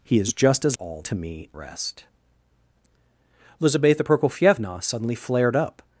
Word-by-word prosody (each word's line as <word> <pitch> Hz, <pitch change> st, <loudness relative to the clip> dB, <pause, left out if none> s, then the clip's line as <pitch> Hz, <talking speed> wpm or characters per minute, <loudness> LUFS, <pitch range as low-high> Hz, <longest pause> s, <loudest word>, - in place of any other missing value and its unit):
He 120 Hz, -, +2 dB
is 100 Hz, -, -1 dB
just 135 Hz, +2 st, +3 dB
as 140 Hz, -5 st, +1 dB
all 85 Hz, -9 st, -8 dB
to 105 Hz, -, -6 dB
me 80 Hz, -3 st, -11 dB
rest." -, -, -9 dB, 1.5 s
Lizabetha 150 Hz, -1 st, +3 dB
Prokofievna 145 Hz, -, +2 dB
suddenly 120 Hz, +2 st, -3 dB
flared 120 Hz, 0 st, 0 dB
up. -, -, -3 dB
120 Hz, 130 wpm, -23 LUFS, 95-150 Hz, 1.5 s, just